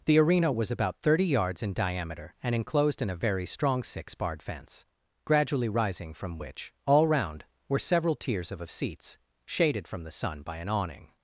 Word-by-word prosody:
The 155 0 +6
arena 165 +1 +6
was 115 -2 -1
about 95 -6 -1
thirty 160 +5 +5
yards 95 - +1
in 100 -3 -2
diameter, 85 -3 -3
and 120 -2 0
enclosed 145 +6 +1
in - - -2
a - - -4
very 95 0 0
strong 130 +3 0
six - - -3
barred - - -4
fence, - - -9 0.4
gradually 145 -5 +3
rising 95 -8 -1
from 85 -4 -8
which, 75 - -8
all 145 +3 +7
round, 105 - 0 0.2
were 135 0 +1
several 170 -2 +3
tiers 95 -13 -2
of 100 -4 -8
of 85 - -7
seats, - - -3 0.3
shaded - - +1
from 85 - -7
the 80 - -11
sun 75 -1 -2
by 80 +2 -8
an 85 +4 -7
awning. 95 -9 -3
110 Hz, 190 wpm, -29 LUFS, 90-145 Hz, 0.4 s, all